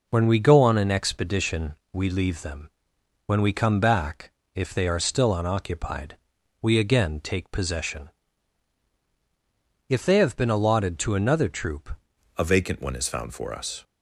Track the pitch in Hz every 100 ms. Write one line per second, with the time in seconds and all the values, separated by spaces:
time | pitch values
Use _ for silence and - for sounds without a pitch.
0 | _ 117 113 113 110 147 123 110 98 98
1 | - - 92 98 - 82 80 76 _ 92
2 | 95 92 92 85 80 71 78 _ _ _
3 | _ _ - 104 104 - 113 104 113 107
4 | 78 - - _ _ - 92 - 90 85
5 | - - 123 90 87 95 - 85 - 78
6 | 71 - _ _ _ _ 110 113 104 127
7 | 90 76 - 95 - - 85 82 - 76
8 | 71 _ _ _ _ _ _ _ _ _
9 | _ _ _ _ _ _ _ _ _ 131
10 | - 202 214 - 120 107 107 110 95 85
11 | - 101 107 160 107 - 90 73 - -
12 | _ _ _ - 82 95 92 - 69 64
13 | - 64 57 - 57 53 - - _ _